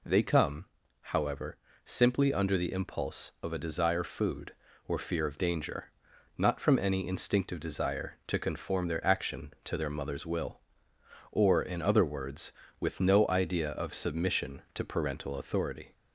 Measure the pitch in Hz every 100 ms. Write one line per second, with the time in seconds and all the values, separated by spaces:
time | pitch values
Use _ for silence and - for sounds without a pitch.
0 | - 95 110 143 82 73 - _ _ _
1 | - 80 73 71 73 - _ _ - -
2 | 123 127 139 90 98 95 90 92 90 -
3 | 71 - - _ 85 80 82 78 85 85
4 | 87 - 104 65 - - _ _ - 82
5 | - 82 78 71 87 85 76 - - _
6 | _ - _ - 101 - - 135 98 95
7 | 90 95 - 101 92 85 80 78 71 69
8 | - - - 101 95 85 - 95 87 82
9 | 90 95 - 69 71 - - 85 76 73
10 | 71 73 82 82 71 - _ _ _ _
11 | _ - - - 101 85 - 87 80 107
12 | 80 73 67 71 - - - _ 82 -
13 | 95 101 - 92 87 87 76 - 82 -
14 | 87 78 90 - 69 69 _ - - 87
15 | 73 69 - 69 - 98 78 67 - _
16 | _